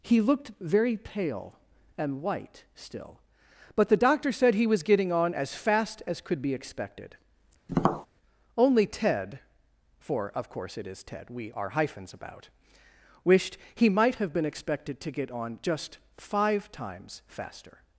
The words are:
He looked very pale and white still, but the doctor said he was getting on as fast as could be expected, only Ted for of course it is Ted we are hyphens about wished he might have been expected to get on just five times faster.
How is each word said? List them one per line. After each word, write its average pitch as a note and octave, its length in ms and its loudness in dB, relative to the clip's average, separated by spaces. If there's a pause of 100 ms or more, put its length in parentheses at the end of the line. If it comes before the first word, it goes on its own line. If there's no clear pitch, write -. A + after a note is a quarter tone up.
He A#3 180 4
looked B3+ 400 2
very G#3 380 2
pale C3 580 -6 (420)
and C#3+ 240 -4
white D3+ 440 -6 (100)
still, - 440 -14 (560)
but G#3 140 4
the G#3+ 80 6
doctor C4+ 340 4
said B3 240 4
he A3+ 120 2
was G#3+ 160 2
getting G3 280 4
on E3+ 240 2
as - 200 -4
fast G#3+ 540 0
as F3 140 -4
could D3+ 200 -4
be C#3 120 -2
expected, - 640 -10 (1400)
only A#3+ 280 6
Ted B2+ 540 -2 (580)
for A2 360 -4
of B2 140 -6
course F#2 300 -10
it G2+ 80 -10
is F#2+ 180 -14
Ted E2+ 240 -14
we A#2+ 240 -12
are G2+ 180 -6
hyphens A2+ 440 -4
about - 340 -16 (760)
wished - 360 4 (160)
he A#3 160 6
might A3 240 2
have F#3 180 -4
been D#3 140 0
expected D3 520 -6
to E3 120 -8
get C3 200 -6
on A#2 320 -6
just - 360 -4 (180)
five G#3 560 -2
times G2 560 -12
faster. - 540 -14 (160)